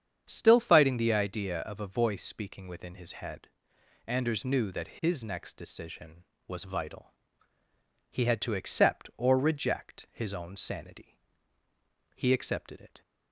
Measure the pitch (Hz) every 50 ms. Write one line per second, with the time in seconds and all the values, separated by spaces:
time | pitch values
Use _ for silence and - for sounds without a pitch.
0 | _ _ _ _ _ - - - - 226 233 240 - - 175 156 143 135 131 117
1 | 117 113 110 104 104 101 - 107 101 95 87 82 - - 104 98 104 98 - 120
2 | 117 113 104 92 - - - - 104 92 - - 95 92 90 85 - 90 87 85
3 | 90 90 - - - 82 76 - - _ _ _ _ _ _ _ _ _ _ _
4 | _ - 123 127 123 120 113 104 - 127 139 131 113 98 90 - - - - -
5 | - 165 175 131 117 104 92 85 - - - - 87 - - - 85 82 - -
6 | 85 80 80 85 - _ _ _ _ - 90 87 - 92 95 87 80 78 - -
7 | - _ _ _ _ _ _ _ _ _ _ _ _ _ _ _ _ _ _ _
8 | _ _ - - 120 120 117 107 - 120 104 95 - - - - 196 - - _
9 | - - _ - 120 127 131 131 135 156 156 139 - 123 90 - - - - -
10 | - _ _ - 117 98 98 90 87 85 98 - - - 101 82 76 87 - -
11 | - _ _ _ _ _ _ _ _ _ _ _ _ _ _ _ _ _ _ _
12 | _ _ _ - - 123 127 127 - - 110 - _ - - - - - _ -
13 | _ _ _ _ _ _